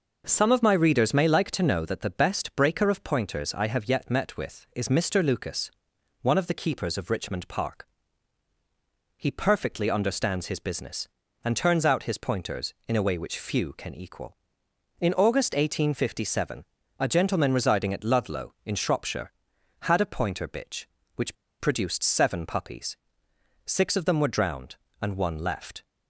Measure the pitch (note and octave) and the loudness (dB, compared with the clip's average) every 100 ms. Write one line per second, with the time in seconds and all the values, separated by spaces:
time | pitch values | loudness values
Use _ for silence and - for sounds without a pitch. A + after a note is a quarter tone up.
0 | _ _ - - G#3+ B3 A3 F#3+ E3 B2+ | _ _ -6 2 4 6 6 6 6 6
1 | A2+ C#3 D#3 D#3 G3+ - E3+ F2 D#2+ F#2 | 4 4 4 4 2 0 2 2 0 -4
2 | G#2 - D#3 G3 - - C#3+ E3 G3+ G3 | -4 2 2 2 -4 2 2 4 0 0
3 | - C#3 G2+ D#2 D2 - G#2+ B2 G#2 B2+ | -2 -2 0 -4 -6 -2 -2 -2 0 -2
4 | - B2 - - D2+ - _ - A#2+ C#3 | 0 -2 -2 -8 -8 -10 _ -8 0 2
5 | - G3+ D#3 A#2+ A#2+ - - _ _ _ | 2 2 2 0 -4 -8 -10 _ _ _
6 | _ _ A#2+ E3 F3+ - E3 C3+ F2 G2 | _ _ 2 2 0 -4 -2 -2 -4 -4
7 | F2 A2 - F#2 - - D#2+ - - _ | -2 -4 -2 -6 -4 -4 -4 -8 -20 _
8 | _ _ _ _ _ _ _ _ _ _ | _ _ _ _ _ _ _ _ _ _
9 | _ _ C#3+ - - G#3 - - G#2+ G#2 | _ _ -4 0 0 2 0 -2 0 2
10 | G2 - G#2+ F#2 - F#2 F#2+ E2+ - - | 0 0 -2 -2 -4 -6 -4 -6 -8 -10
11 | - _ _ _ A#2 A#2 F3 E3+ D3+ C3 | -12 _ _ _ -4 0 2 4 4 2
12 | - G#2+ - G2+ - C2 - _ - A2+ | -2 -4 -4 -4 -4 -8 -8 _ -2 0
13 | G2 F2+ E2 - - C3+ D#2+ - F2+ C#2+ | 2 0 -4 -8 -4 -2 -2 -6 -12 -10
14 | F2+ - A#1+ _ _ _ _ _ _ _ | -14 -12 -14 _ _ _ _ _ _ _
15 | F3 F#3 G#3+ - - C#3+ D3+ - D3+ C#3+ | 0 4 4 4 0 0 0 2 0 2
16 | B2+ - G#2+ - F2 A#1 - _ _ _ | -2 -2 -4 -2 -4 -8 -16 _ _ _
17 | C3 E3+ F#3+ F#3 C#3 C3 B2 G#2 G2 G2 | 0 2 2 2 4 4 4 2 0 -2
18 | G#2+ B2+ G#2 C#2+ A#1+ _ - G#2 - C#3+ | 0 0 0 -8 -8 _ -6 -4 0 -2
19 | - - - _ _ _ _ _ - F3 | -2 -8 -8 _ _ _ _ _ 0 0
20 | G3 - G#2+ F2+ E2 C#2 - - - _ | 0 0 -2 -2 -6 -8 -10 -14 -14 _
21 | _ - A#2+ - _ _ D3+ C3 F2+ - | _ -6 -6 -6 _ _ -2 0 -2 -2
22 | - - C#3 F2 D#2+ G2 - A#1+ - - | -2 2 2 0 -4 -6 -6 -12 -12 -14
23 | _ _ _ _ _ _ - - F#3+ G3 | _ _ _ _ _ _ -6 -2 0 0
24 | E3+ D#3+ C#3+ - F#2 C2+ B1+ - _ _ | 2 2 2 2 0 -2 -12 -20 _ _
25 | G#2 F#2+ F2+ D#2+ F2 D#2+ - - _ _ | -4 0 -2 0 -4 -4 -10 -18 _ _